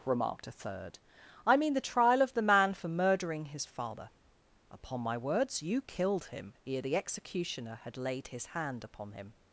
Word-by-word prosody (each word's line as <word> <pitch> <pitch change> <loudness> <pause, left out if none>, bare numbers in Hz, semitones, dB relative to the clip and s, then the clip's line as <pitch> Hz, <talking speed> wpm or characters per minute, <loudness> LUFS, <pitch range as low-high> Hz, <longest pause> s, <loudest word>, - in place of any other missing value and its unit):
remarked - - -1
a - - -9
third; - - -10 0.5
"I 245 - +8
mean 300 0 +2
the 270 - +1
trial 245 +1 +5
of 265 -1 +4
the 235 - +1
man 200 -2 +7
for 190 -2 -8
murdering 175 -2 +1
his 145 -1 -6
father. 120 -3 -9 0.6
Upon 130 -2 -9
my 115 0 -2
words, 180 - 0
you 210 - -1
killed 190 - -1
him 100 +1 -12
ere 135 0 -3
the 135 +2 -1
executioner 175 - -4
had 120 +1 -12
laid 130 +1 -5
his 125 -2 -8
hand 140 -9 -5
upon 105 -1 -13
him." 100 +1 -14
160 Hz, 185 wpm, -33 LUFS, 125-200 Hz, 0.6 s, I